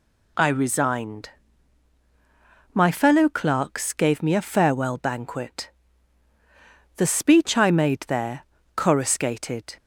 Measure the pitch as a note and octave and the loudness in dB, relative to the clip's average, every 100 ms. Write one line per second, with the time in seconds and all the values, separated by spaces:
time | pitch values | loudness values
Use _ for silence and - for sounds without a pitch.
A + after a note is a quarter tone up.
0 | _ _ _ - D#3 C3+ C3 - C3 B2 | _ _ _ -2 0 0 -2 0 0 -2
1 | A2 G#2+ - _ _ _ _ _ _ _ | -6 -14 -18 _ _ _ _ _ _ _
2 | _ _ _ _ _ _ _ G3+ F3+ - | _ _ _ _ _ _ _ 0 0 4
3 | C#4+ D4+ D#4 - D#3+ C3 C3+ - - - | 4 4 2 0 -2 -2 -4 -8 -10 -2
4 | D#3 D3 D#3 F#3+ - G#3 E3 C3 C3 B2 | 0 0 0 -2 0 2 2 2 -4 -4
5 | C3+ B2 A#2+ C3 A#2+ - - _ _ _ | -6 -6 -10 -10 -10 -14 -16 _ _ _
6 | _ _ _ _ _ _ - _ _ - | _ _ _ _ _ _ -20 _ _ -4
7 | F3 - - E4 - A#3+ G3+ E3+ D3+ C3+ | -2 0 4 4 4 2 4 4 2 -2
8 | - B2+ A#2 B2+ _ _ _ - F#3 C#3+ | -4 -6 -4 -10 _ _ _ -2 0 2
9 | B2 - B2+ A#2 - A#2 - - | 0 -4 -4 -6 -8 -10 -10 -20